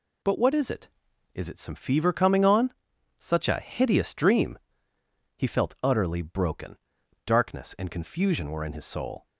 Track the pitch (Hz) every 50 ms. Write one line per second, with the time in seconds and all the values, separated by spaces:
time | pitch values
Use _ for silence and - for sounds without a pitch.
0 | _ _ _ _ _ 196 190 - 226 262 285 302 269 - - - - _ _ _
1 | _ _ _ _ _ _ _ - 87 80 - - - - 73 - - - 131 156
2 | 151 180 170 - 185 190 196 196 196 196 202 220 247 254 _ _ _ _ _ _
3 | _ _ _ _ - - 175 170 - - 80 - - - - - 254 240 202 110
4 | 90 - - - 147 180 233 233 - 123 - - _ _ _ _ _ _ _ _
5 | _ _ _ _ _ _ _ _ 135 120 - 127 95 - - _ - 139 127 113
6 | 95 85 85 87 82 80 _ 95 92 82 76 - - - - _ _ _ _ _
7 | _ _ _ _ _ - 113 117 120 - - 69 67 - - - 92 90 - 87
8 | 82 - - 165 190 196 180 98 78 71 78 78 78 78 71 69 - - - 78
9 | 67 58 50 50 _ _ _